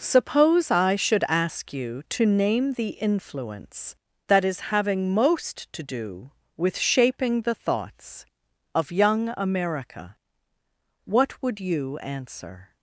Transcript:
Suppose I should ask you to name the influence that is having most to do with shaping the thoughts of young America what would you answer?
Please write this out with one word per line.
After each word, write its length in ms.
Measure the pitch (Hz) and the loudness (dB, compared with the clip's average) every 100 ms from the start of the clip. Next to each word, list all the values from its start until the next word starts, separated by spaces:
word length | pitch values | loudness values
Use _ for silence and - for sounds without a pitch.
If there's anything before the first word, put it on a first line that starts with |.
Suppose 680 | - 254 - 294 311 339 - | 4 2 4 4 6 4 2
I 240 | 180 185 | 2 2
should 280 | 196 - 208 - | 2 2 0 2
ask 460 | 165 - - - | 0 0 -4 -8
you 280 | 139 120 123 - | -6 -6 -6 -8
to 160 | - | 0
name 480 | 220 202 202 226 277 | 2 4 2 2 0
the 200 | 247 220 - | -2 -4 -2
influence 960 | 214 202 - 139 117 104 - - - - _ _ - | 0 -2 -4 -8 -6 -8 -12 -12 -12 -14 _ _ 2
that 160 | 196 | 4
is 260 | 185 180 - | 4 -4 -2
having 420 | 208 202 190 185 | 0 0 0 0
most 600 | 196 269 339 - - - | 2 2 2 -4 -12 -14
to 100 | - | -12
do 480 | 143 123 110 92 131 _ _ | -8 -6 -6 -8 -14 _ _
with 220 | - 180 - | -2 -2 0
shaping 640 | - - 247 - 247 240 | 0 4 4 2 -2 0
the 140 | 226 | -2
thoughts 720 | 226 - 117 95 _ - - - _ _ _ _ | -2 -2 -2 -4 _ -16 -16 -18 _ _ _ _
of 200 | 165 156 | -4 -2
young 400 | 175 208 220 226 - | 2 2 2 -2 -4
America 760 | 190 190 175 151 127 - 90 - _ _ _ _ _ _ _ _ | -2 -2 -2 -4 -8 -14 -16 -18 _ _ _ _ _ _ _ _
what 400 | - 214 269 - | 0 2 2 -2
would 160 | 254 208 | -6 -4
you 380 | 185 160 135 139 | -2 -2 -2 -6
answer? 720 | 120 139 127 - 85 92 92 _ | -6 -8 -8 -12 -14 -14 -20 _